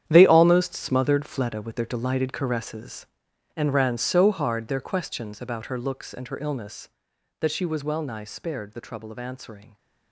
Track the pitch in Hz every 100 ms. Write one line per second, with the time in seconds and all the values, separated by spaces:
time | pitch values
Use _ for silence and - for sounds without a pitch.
0 | _ 160 185 160 170 175 180 - - 131
1 | 131 143 143 - 123 110 110 - 120 120
2 | 123 131 127 - 131 117 - 110 120 -
3 | - _ _ _ _ - 151 139 131 120
4 | - 175 202 190 131 113 113 135 - 185
5 | - - 107 104 120 117 - 127 127 131
6 | - - 127 139 151 135 104 - - _
7 | _ _ _ _ 160 - 175 156 143 156
8 | 147 110 107 - 170 135 104 117 - 113
9 | 110 110 123 127 - 104 101 104 _ _
10 | _